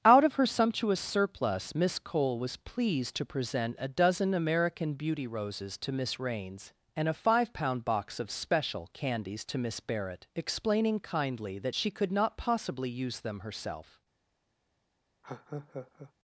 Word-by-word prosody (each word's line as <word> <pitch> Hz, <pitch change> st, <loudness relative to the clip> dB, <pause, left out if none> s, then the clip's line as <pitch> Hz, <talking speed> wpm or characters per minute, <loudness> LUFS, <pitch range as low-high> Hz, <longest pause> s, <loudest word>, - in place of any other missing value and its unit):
Out 245 Hz, +5 st, +12 dB
of 310 Hz, -4 st, +5 dB
her 270 Hz, -2 st, +5 dB
sumptuous 225 Hz, -4 st, +3 dB
surplus, 175 Hz, -, 0 dB
Miss 180 Hz, +4 st, +2 dB
Cole 135 Hz, -7 st, 0 dB
was 125 Hz, +2 st, -4 dB
pleased 190 Hz, -, -1 dB
to -, -, -2 dB
present 120 Hz, -3 st, -2 dB
a 135 Hz, -, -4 dB
dozen 180 Hz, +7 st, +4 dB
American 165 Hz, -2 st, +1 dB
Beauty 150 Hz, -2 st, -2 dB
roses 105 Hz, -3 st, -6 dB
to 140 Hz, -, -4 dB
Miss 130 Hz, -4 st, -2 dB
Raines 100 Hz, -7 st, -6 dB, 0.2 s
and 155 Hz, 0 st, 0 dB
a 160 Hz, -, +3 dB
five 230 Hz, +6 st, +3 dB
pound 130 Hz, -6 st, -2 dB
box 110 Hz, -4 st, -1 dB
of -, -, -4 dB
"special" 85 Hz, +2 st, -1 dB
candies 110 Hz, -6 st, -4 dB
to 140 Hz, -, -4 dB
Miss 115 Hz, -2 st, -3 dB
Barrett, 95 Hz, -6 st, -5 dB
explaining 215 Hz, +5 st, +1 dB
kindly 125 Hz, -, -3 dB
that 130 Hz, +3 st, -3 dB
she 210 Hz, -, +1 dB
could 195 Hz, -1 st, -1 dB
not 210 Hz, +2 st, +2 dB
possibly 135 Hz, -, -1 dB
use 125 Hz, -1 st, -4 dB
them 105 Hz, -3 st, -6 dB
herself. 105 Hz, 0 st, -9 dB
135 Hz, 150 wpm, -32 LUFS, 115-190 Hz, 0.2 s, Out